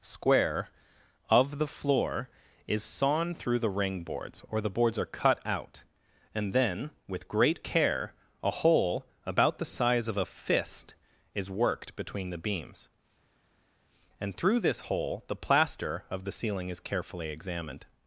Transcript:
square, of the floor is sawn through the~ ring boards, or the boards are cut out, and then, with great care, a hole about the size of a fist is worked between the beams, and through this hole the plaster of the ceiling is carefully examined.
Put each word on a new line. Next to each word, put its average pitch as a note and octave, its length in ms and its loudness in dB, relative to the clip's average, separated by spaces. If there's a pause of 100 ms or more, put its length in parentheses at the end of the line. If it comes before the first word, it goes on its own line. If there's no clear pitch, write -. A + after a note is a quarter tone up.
square, G2+ 680 2 (600)
of C#3 300 4
the D3+ 80 0
floor A#2 640 0 (380)
is G#2+ 160 0
sawn D#3+ 500 2
through A#2+ 260 0
the~ A2+ 100 2
ring F#2+ 340 -2
boards, - 460 -6
or A2 120 0
the G#2 80 -2
boards A2 300 2
are F#2 60 0
cut - 400 2
out, - 380 -4 (500)
and G#2 200 -2
then, A#2+ 380 0 (160)
with F#2 200 -6
great B2 360 2
care, F2+ 500 0 (300)
a G2+ 80 2
hole B2+ 540 2 (200)
about A#2+ 340 2
the - 60 -2
size A#2+ 420 2
of G2+ 100 -2
a F#2+ 80 2
fist - 680 -4 (400)
is F#2+ 140 -2
worked G2 460 -2
between F#2+ 340 -6
the F2+ 80 -6
beams, E2+ 520 -6 (1300)
and G2+ 180 -6
through A3 220 2
this E3+ 220 -2
hole E2+ 460 -4
the G2+ 100 -6
plaster A2+ 720 0
of F#2+ 160 -6
the G2 60 -4
ceiling F#2+ 380 -4
is F2+ 120 -6
carefully F2 480 -6
examined. D#2+ 580 -8 (200)